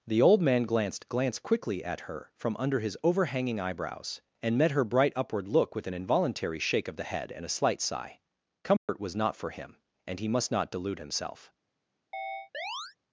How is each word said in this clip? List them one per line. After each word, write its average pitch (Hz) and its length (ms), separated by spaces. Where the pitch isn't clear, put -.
The 110 140
old 185 200
man 127 220
glanced 107 460
glanced 123 340
quickly 127 400
at 85 180
her - 340
from 113 220
under 135 220
his 104 240
overhanging 135 560
eyebrows, 87 640
and 117 160
met 151 140
her 139 120
bright 123 320
upward 110 320
look 123 280
with 101 100
an 92 80
involuntary 95 680
shake - 280
of 85 80
the - 80
head 73 280
and 82 140
a - 140
slight 117 220
sigh. - 380
Comfort - 340
was 98 180
not 110 200
for 82 140
him, - 260
and 92 140
he 107 80
must 120 220
not 98 200
delude 92 280
himself. - 520